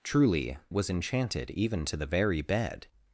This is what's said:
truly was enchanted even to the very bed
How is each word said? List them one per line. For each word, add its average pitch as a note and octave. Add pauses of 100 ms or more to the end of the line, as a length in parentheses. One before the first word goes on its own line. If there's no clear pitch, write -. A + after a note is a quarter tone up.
truly D#2+ (140)
was G2
enchanted G#2+
even G#2
to -
the D2+
very F2
bed - (260)